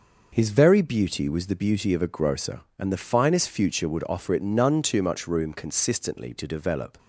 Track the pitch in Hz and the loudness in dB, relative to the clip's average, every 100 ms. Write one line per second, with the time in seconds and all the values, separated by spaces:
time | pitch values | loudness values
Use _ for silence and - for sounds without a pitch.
0 | _ _ _ - 110 104 156 202 160 117 | _ _ _ 0 2 6 8 6 4 0
1 | 95 - 73 82 90 92 101 104 104 87 | 0 0 -2 -2 -2 -2 0 0 0 0
2 | 85 - 76 69 - - _ - 95 95 | 0 0 0 0 -6 -10 _ -6 -4 -4
3 | - 120 143 180 - - 92 - 82 80 | 0 2 4 0 -2 0 0 0 -2 -4
4 | - 92 - 87 98 110 131 156 143 107 | -4 -6 -2 -2 0 2 2 2 0 0
5 | 92 - - 85 80 - 78 - - 117 | 0 -4 -2 -2 -2 -6 -6 -4 -2 -4
6 | - - 62 60 73 78 90 76 57 - | -6 -8 -12 -10 -8 -4 -2 -4 -6 -14